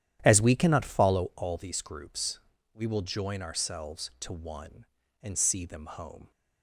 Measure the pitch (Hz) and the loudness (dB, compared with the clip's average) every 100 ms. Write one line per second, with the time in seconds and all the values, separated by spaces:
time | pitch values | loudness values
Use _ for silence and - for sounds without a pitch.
0 | _ _ - 104 117 127 170 147 - - | _ _ 6 8 6 4 4 4 2 4
1 | 98 95 92 - 90 85 95 - - 76 | 4 4 -2 -6 -6 -6 -6 -10 -8 -14
2 | 73 - - - _ _ _ 110 113 107 | -10 -6 -6 -8 _ _ _ -8 -2 -2
3 | 90 107 98 101 85 - - 85 76 80 | -2 -4 -4 -6 -6 -6 -6 -6 -10 -10
4 | - _ - 85 82 76 78 - - _ | -12 _ -12 -10 -10 -12 -14 -20 -20 _
5 | _ _ 107 90 - 98 87 78 78 - | _ _ -8 0 0 0 -8 -12 -12 -12
6 | 82 - - _ _ _ | -14 -16 -20 _ _ _